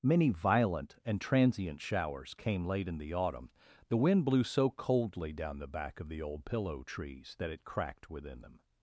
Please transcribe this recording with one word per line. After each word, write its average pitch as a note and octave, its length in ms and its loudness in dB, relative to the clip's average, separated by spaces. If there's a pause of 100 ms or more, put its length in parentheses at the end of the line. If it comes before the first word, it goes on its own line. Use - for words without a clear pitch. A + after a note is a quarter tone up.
Many D#3 260 6
violent F#2+ 640 2 (100)
and G#2 160 -2
transient A#2 580 2
showers D#2 540 -4
came F#2+ 320 -2
late F#2+ 220 -2
in E2+ 100 -4
the D2+ 160 -6
autumn; D#2 380 -4 (380)
the A2+ 80 2
wind E3 280 4
blew C3 180 4
so C3+ 280 2
coldly G#2 600 -2
down D2+ 280 -6
the C#2+ 80 -10
back D2 320 -8
of D#2+ 100 -10
the D#2+ 120 -8
old D2+ 220 -8
pillow F2+ 400 -4
trees, C#2 540 -10
that E2 140 -4
it D#2+ 140 -12
cracked - 440 -8
within C#2+ 320 -10
them. - 200 -20 (220)